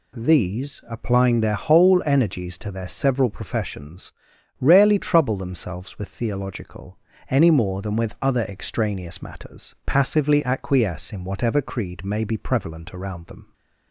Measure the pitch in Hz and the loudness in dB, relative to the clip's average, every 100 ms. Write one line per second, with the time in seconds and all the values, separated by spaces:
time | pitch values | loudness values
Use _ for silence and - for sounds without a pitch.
0 | _ 120 120 156 90 107 139 - - 113 | _ -4 4 4 4 -2 -4 -6 -8 -6
1 | - 123 123 117 107 104 - 160 185 185 | 2 4 4 4 2 -2 4 6 6 4
2 | - 139 104 - 90 - 107 95 92 - | 4 2 2 -2 -6 -6 -6 -6 -6 0
3 | 139 131 123 - - 117 101 - 73 87 | 0 2 0 -2 -4 -2 -4 -8 -12 -12
4 | - _ _ _ _ _ 127 185 208 208 | -16 _ _ _ _ _ 6 6 6 4
5 | - 170 135 98 92 90 - 90 92 - | 4 2 2 -2 -2 -4 -6 -8 -10 -10
6 | 104 - 117 98 98 95 - - - - | -10 -4 -4 -2 -6 -8 -12 -12 -14 -18
7 | _ _ - 135 170 156 101 95 104 110 | _ _ -2 4 6 6 2 -2 -2 0
8 | 113 - 135 123 101 95 - - 107 98 | -2 -2 -2 0 -2 -2 -2 0 -2 -2
9 | 87 - 92 - - - - - - 139 | -6 -8 -10 -10 -14 -14 -16 -6 0 2
10 | 135 156 143 147 127 131 - 139 101 78 | 2 0 2 0 0 -4 0 2 2 -2
11 | - 98 90 95 120 139 - - 92 87 | -6 -6 -6 -2 0 0 -2 -6 -6 -6
12 | 98 107 107 110 - 123 87 82 82 92 | -4 -4 -2 -4 0 -2 -2 -10 -10 -8
13 | 95 87 82 82 - _ _ _ _ | -8 -8 -12 -16 -18 _ _ _ _